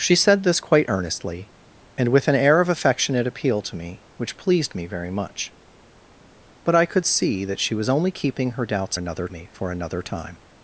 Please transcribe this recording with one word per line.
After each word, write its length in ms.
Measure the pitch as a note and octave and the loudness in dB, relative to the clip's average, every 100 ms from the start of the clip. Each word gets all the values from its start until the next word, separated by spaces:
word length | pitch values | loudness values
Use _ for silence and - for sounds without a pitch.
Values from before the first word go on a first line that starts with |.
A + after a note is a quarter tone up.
She 140 | - | 2
said 260 | F3 G#3 G3+ | 4 6 4
this 180 | F#3+ E3+ | 2 0
quite 300 | - D3+ D3+ | 4 2 4
earnestly, 600 | G2 F2 - F#2+ E2+ G2 - - - - | -2 -2 -6 -6 -8 -12 -20 -20 -20 -14
and 140 | - A#2+ | -2 4
with 180 | C3 - | 4 4
an 60 | |
air 260 | C#3 C#3+ D#3+ | 4 6 4
of 100 | F3 | 4
affectionate 580 | E3+ C#3+ A#2+ - C3 B2 | 2 2 2 0 0 -2
appeal 340 | - C#3+ G#2 | -2 0 0
to 140 | - | -2
me 320 | E2+ E2+ F#2+ - - | -8 -10 -12 -20 -8
which 180 | A#2+ | -8
pleased 380 | - - F3+ C#3+ | -4 2 2 2
me 140 | F2+ E2+ | -6 -6
very 240 | F#2 F2 | -6 -4
much; 420 | G2 F#2 - - - - - - - - - - - - - | -4 -6 -8 -10 -12 -20 -20 -20 -20 -20 -20 -20 -20 -20 -4
but 100 | - | 2
I 140 | E3 E3+ | 4 4
could 180 | F#3+ | 0
see 400 | F3 - F3 G2 | 0 -2 0 -2
that 140 | G2 G2 | -4 -4
she 160 | - | -2
was 120 | G#2+ A2 | -2 0
only 220 | C#3 F#3 | 0 0
keeping 440 | - C#3 - B2+ | -2 -4 -2 -4
her 120 | A#2+ | -4
doubts 320 | A2 G2+ F#2+ - | -4 -2 -4 -4
another 320 | F2 E2 F2 | -6 -6 -8
me 180 | F2+ F2 | -8 -16
for 200 | - F#2 | -8 -6
another 320 | F2+ E2+ F2+ | -4 -6 -6
time. 380 | - F#2 D#2+ F2+ - - | -6 -8 -8 -16 -20 -20